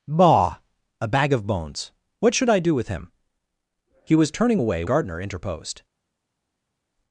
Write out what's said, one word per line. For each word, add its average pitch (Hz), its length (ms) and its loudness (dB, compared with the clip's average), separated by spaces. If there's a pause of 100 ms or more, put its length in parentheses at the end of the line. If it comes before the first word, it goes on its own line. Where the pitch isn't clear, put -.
"Bah! 143 500 4 (420)
A 113 80 -4
bag 139 240 0
of 117 140 0
bones. 85 460 -6 (300)
What 233 120 4
should 247 160 0
I 208 100 2
do 165 140 0
with 123 140 -2
him?" 82 240 -10 (920)
He 156 120 2
was 156 160 2
turning 226 280 0
away 98 280 -2
Gardner 95 380 -2
interposed. 92 580 -10 (1300)